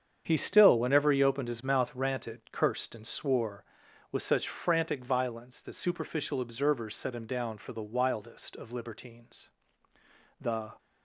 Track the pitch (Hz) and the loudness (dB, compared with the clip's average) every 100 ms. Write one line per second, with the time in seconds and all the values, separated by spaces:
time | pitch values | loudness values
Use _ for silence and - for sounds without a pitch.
0 | _ _ - 160 - 208 202 120 123 143 | _ _ 0 0 4 8 8 8 4 4
1 | 147 139 139 135 120 117 131 135 123 127 | 4 4 4 2 -4 -4 0 0 0 -2
2 | 131 135 - 113 _ - 147 - - 113 | -2 -2 -6 -10 _ 0 0 0 -8 -8
3 | 110 - 143 127 110 101 _ _ - - | -6 -4 2 2 0 -6 _ _ -20 -20
4 | _ 131 - 135 - - - 165 160 139 | _ -4 0 0 0 -4 0 0 0 -4
5 | 120 127 127 117 123 - - 110 180 175 | 0 0 0 -6 -10 -12 -8 -2 -2 -2
6 | 151 - - 135 120 117 143 135 110 - | -4 -4 -2 -2 -4 0 2 2 -2 -4
7 | 135 120 113 123 117 107 - 113 107 117 | -4 -6 -4 -2 -2 -6 -8 -6 -4 0
8 | 127 113 117 113 - - 113 123 117 107 | 2 0 -6 -10 -10 -10 -8 -6 -6 -10
9 | 123 117 117 - - _ _ _ _ _ | -14 -18 -12 -12 -12 _ _ _ _ _
10 | _ _ _ _ 120 113 110 - _ _ | _ _ _ _ -2 -2 -6 -14 _ _